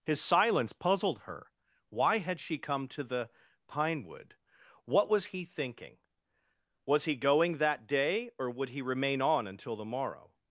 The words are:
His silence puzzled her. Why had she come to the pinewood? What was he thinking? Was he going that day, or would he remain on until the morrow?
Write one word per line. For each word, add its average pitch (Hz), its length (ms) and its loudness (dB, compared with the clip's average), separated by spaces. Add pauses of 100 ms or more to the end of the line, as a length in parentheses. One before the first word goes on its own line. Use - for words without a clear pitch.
His 151 180 0
silence 180 520 4
puzzled 180 460 0
her. - 320 -14 (380)
Why 139 280 2
had 180 220 -4
she - 180 -4
come 135 320 -4
to - 140 -6
the 120 260 -4 (380)
pinewood? 143 680 -4 (500)
What 185 240 4
was 208 180 4
he 180 180 -8
thinking? 123 520 -8 (880)
Was 147 200 2
he 156 100 0
going 147 420 4
that 139 300 0
day, 165 520 0
or 131 100 -2
would 127 200 -4
he 135 120 -8
remain 131 400 0
on 135 260 2
until 104 280 -8
the 107 100 -8
morrow? 110 460 -6 (180)